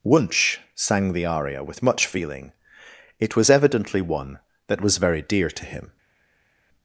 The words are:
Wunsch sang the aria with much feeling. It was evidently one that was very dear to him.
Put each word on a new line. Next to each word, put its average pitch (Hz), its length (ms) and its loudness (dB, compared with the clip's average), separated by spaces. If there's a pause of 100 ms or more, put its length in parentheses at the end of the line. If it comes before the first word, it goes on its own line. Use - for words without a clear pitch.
Wunsch - 540 2 (180)
sang 98 360 0
the 85 140 -2
aria 71 360 -4
with 73 200 -10
much 123 240 2
feeling. 71 480 -8 (680)
It 110 160 -2
was 113 140 4
evidently 131 500 4
one 71 400 -6 (280)
that 98 140 -2
was 101 140 2
very 87 260 0
dear 95 280 0
to - 160 -12
him. - 260 -14 (920)